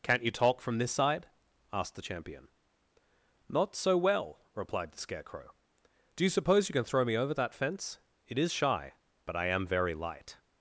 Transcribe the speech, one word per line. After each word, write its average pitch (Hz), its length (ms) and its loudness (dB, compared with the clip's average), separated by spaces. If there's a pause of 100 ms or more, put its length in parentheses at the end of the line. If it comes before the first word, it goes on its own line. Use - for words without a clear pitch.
"Can't 123 200 2
you 117 80 0
talk 123 300 4
from 120 160 -2
this 120 140 0
side?" 147 360 0 (440)
asked 95 240 -4
the 95 60 -12
Champion. 80 460 -10 (1000)
"Not 165 280 0
so 185 220 4
well," 180 420 2 (160)
replied 90 360 -4
the - 60 -20
Scarecrow. 76 560 -10 (600)
"Do 160 80 0
you 190 60 4
suppose 190 400 4
you - 40 -8
can 131 120 0
throw 131 200 2
me 113 120 2
over 139 160 0
that 127 220 -2
fence? 165 440 -4 (280)
It - 120 -4
is 170 140 0
shy, 90 440 0 (300)
but 85 120 -6
I 87 100 0
am 92 200 0
very 90 280 2
light." 80 440 -10 (220)